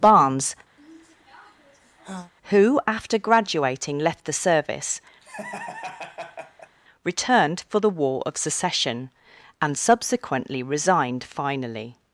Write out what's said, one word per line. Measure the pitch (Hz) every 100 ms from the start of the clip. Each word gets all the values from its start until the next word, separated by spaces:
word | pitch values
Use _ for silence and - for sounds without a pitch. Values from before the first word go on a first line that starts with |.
Barnes, | 214 202 135 135 - - _ _ 294 320 _ _ _ - - _ _ _ _ _ - 190 175 _ -
who, | 202 214 285 -
after | 220 - 220
graduating | 214 226 214 160 135 131 - 143
left | 160 - -
the |
service, | 143 185 160 143 139 - - _ _ - 906 988 - 960 - 185 - - - - - - _ - _ _ _
returned | 170 180 - 240 151 175 -
for | 208
the | 214
War | 175 139 131 -
of | -
Secession, | 156 - 180 - - 117 131 _ _ - - _
and | 151 139
subsequently | - 233 - 247 - 131 - 131
resigned | 127 147 185 175 127 123
finally. | - - 143 139 123 113 113 123 _